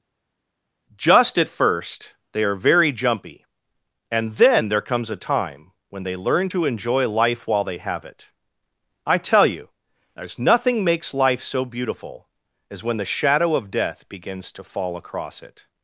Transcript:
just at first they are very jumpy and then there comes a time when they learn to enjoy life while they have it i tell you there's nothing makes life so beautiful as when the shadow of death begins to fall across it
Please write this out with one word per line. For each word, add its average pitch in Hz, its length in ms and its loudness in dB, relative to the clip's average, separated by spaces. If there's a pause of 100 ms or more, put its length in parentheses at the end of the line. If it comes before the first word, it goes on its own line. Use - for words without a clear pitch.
(960)
just 196 420 4
at 165 120 2
first - 640 -2 (180)
they 107 120 -2
are 101 120 0
very 151 360 4
jumpy 110 540 -2 (640)
and 113 240 -2
then 196 360 4
there 107 120 2
comes 120 280 -2
a 107 60 -4
time 87 560 -4 (180)
when 95 140 -10
they 92 120 -4
learn 147 340 -2
to 175 180 -2
enjoy 123 440 0
life 113 380 0
while 104 160 2
they 90 160 -4
have 87 260 -6
it - 260 -20 (760)
i 165 120 2
tell 190 300 4
you 85 220 -6 (460)
there's - 240 -12
nothing 220 460 2
makes 170 280 0
life 131 300 0
so 131 220 -4
beautiful 113 640 -8 (420)
as 92 120 -10
when 113 140 -2
the 104 80 -2
shadow 156 500 2
of 104 160 -2
death 98 380 -4
begins 95 440 -10
to 98 100 -14
fall 90 340 -6
across 82 460 -10
it - 220 -20 (180)